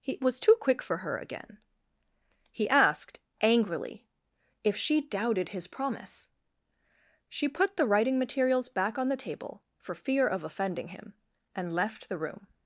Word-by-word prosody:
He 265 - -5
was 255 -1 +1
too 440 - +8
quick 260 - +2
for - - -2
her - - -4
again. - - -11 0.9
He - - -1
asked, - - +4 0.2
angrily, 230 - +2 0.6
if 210 -2 +2
she 305 +7 +2
doubted 215 - -1
his 180 -3 -4
promise. 270 +7 -6 1.0
She 290 - 0
put 375 +7 0
the 310 - +4
writing 230 +4 +3
materials 255 -1 +1
back 205 -2 -1
on 260 0 0
the 275 - +1
table, 265 - -10
for - - -8
fear 270 -1 +1
of 190 - -2
offending 190 -3 -4
him, 200 +3 -14 0.4
and 180 -3 -5
left 180 +6 -2
the 185 - -4
room. 185 +6 -7
235 Hz, 155 wpm, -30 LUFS, 195-270 Hz, 1.0 s, too